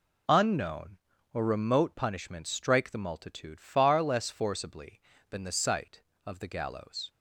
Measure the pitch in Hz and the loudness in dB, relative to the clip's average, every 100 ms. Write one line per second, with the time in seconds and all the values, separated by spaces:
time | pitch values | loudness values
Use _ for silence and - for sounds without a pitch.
0 | _ _ - 165 220 175 87 78 78 101 | _ _ 4 4 6 0 -2 -6 -12 -20
1 | _ _ _ 120 113 107 110 131 165 - | _ _ _ -2 2 2 4 4 2 -2
2 | 120 95 - 85 80 - - 127 - 110 | -4 -4 -10 -12 -8 -6 2 2 2 -8
3 | 95 82 - - 80 80 - 139 139 151 | -6 -8 -10 -14 -14 -16 -2 4 6 4
4 | 156 120 - - 107 95 87 80 73 - | 2 -2 -2 -4 -2 -2 -8 -12 -16 -20
5 | _ _ _ 101 92 - - 90 - - | _ _ _ -10 -4 -2 0 -2 -6 -20
6 | _ _ - 92 95 87 71 64 - - | _ _ -14 -12 -10 -6 -6 -8 -12 -12
7 | - _ | -12 _